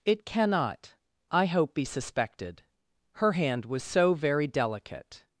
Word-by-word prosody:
It 210 0 +1
cannot, 210 -5 -1 0.3
I 180 +3 +4
hope, 165 -5 +1
be 145 -4 -1
suspected. 110 -9 -5 0.5
Her 215 -1 +2
hand 130 - -1
was 130 +2 -5
so 180 -1 +4
very 150 -2 +1
delicate. 110 -6 -5
155 Hz, 135 wpm, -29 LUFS, 130-185 Hz, 0.5 s, I